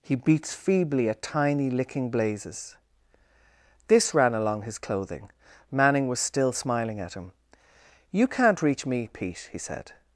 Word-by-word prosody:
He 135 Hz, -, -1 dB
beats 155 Hz, +4 st, +1 dB
feebly 155 Hz, -11 st, +1 dB
at 110 Hz, 0 st, -4 dB
tiny, 145 Hz, -2 st, 0 dB
licking 130 Hz, 0 st, -3 dB
blazes 110 Hz, -3 st, -4 dB, 1.2 s
this 225 Hz, 0 st, +6 dB
ran 125 Hz, -2 st, +5 dB
along 105 Hz, -1 st, -2 dB
his 110 Hz, +1 st, -9 dB
clothing. 95 Hz, -3 st, -7 dB, 0.4 s
Manning 135 Hz, 0 st, +4 dB
was 125 Hz, -1 st, -2 dB
still 130 Hz, -2 st, +1 dB
smiling 115 Hz, -5 st, -3 dB
at 90 Hz, -1 st, -10 dB
him. 95 Hz, -1 st, -14 dB, 0.8 s
"You 220 Hz, +7 st, +3 dB
can't 235 Hz, -7 st, +3 dB
reach 145 Hz, -3 st, +1 dB
me, 125 Hz, -4 st, -3 dB
Pete," 90 Hz, -6 st, -9 dB
he -, -, -10 dB
said. -, -, -10 dB
125 Hz, 150 wpm, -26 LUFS, 110-145 Hz, 1.2 s, this